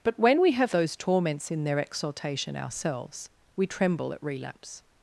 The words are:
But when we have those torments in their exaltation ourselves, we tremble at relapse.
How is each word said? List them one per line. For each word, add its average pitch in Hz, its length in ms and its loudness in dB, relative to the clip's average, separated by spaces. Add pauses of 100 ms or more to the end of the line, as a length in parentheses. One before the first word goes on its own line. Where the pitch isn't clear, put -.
But 233 140 0
when 247 240 6
we 370 120 6
have 247 220 2
those 165 260 2
torments 175 540 0
in 156 120 -2
their 143 140 0
exaltation 143 800 -4
ourselves, 131 720 -6 (260)
we 190 120 2
tremble 160 460 0
at - 100 -10
relapse. 131 600 -10 (200)